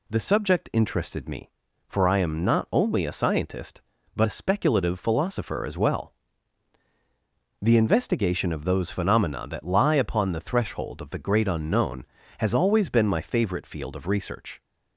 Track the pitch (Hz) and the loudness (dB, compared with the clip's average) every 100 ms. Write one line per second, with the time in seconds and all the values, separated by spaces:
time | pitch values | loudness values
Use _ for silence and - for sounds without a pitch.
0 | _ 110 - 214 202 180 - 113 110 92 | _ -4 2 0 2 0 0 0 2 0
1 | - 80 69 69 - _ _ _ _ 101 | -4 -8 -6 -10 -10 _ _ _ _ 2
2 | 92 98 85 78 92 160 - 131 226 135 | 4 4 0 0 0 0 0 0 2 0
3 | 76 - 123 202 78 60 - - _ _ | -2 -2 0 0 -4 -8 -12 -16 _ _
4 | _ - 110 - - 202 160 107 87 92 | _ 0 0 0 -2 0 2 2 2 0
5 | - 117 185 - - 71 60 78 117 - | 0 0 0 -4 -6 -6 -6 -2 0 0
6 | - _ _ _ _ _ _ _ _ _ | -8 _ _ _ _ _ _ _ _ _
7 | _ _ _ _ _ _ 110 117 113 220 | _ _ _ _ _ _ 4 6 6 2
8 | - 135 95 92 90 78 78 95 87 - | 2 0 0 0 -2 -2 0 0 0 -2
9 | 90 113 87 65 64 76 80 95 139 156 | 2 2 2 -4 -8 -8 0 2 2 2
10 | 123 113 98 85 - 123 113 - 53 - | 0 0 0 -2 -2 -2 -2 -6 -8 -8
11 | 73 85 85 107 101 82 78 104 82 65 | -10 -8 0 0 2 -2 0 0 0 -4
12 | - _ - - 104 120 190 220 170 120 | -14 _ -20 -4 0 2 2 2 2 2
13 | 107 85 - 117 107 85 - 76 67 69 | 2 0 0 -2 0 -4 -8 -8 -8 -6
14 | 78 101 - - - - _ _ _ | -2 -2 -2 -10 -14 -18 _ _ _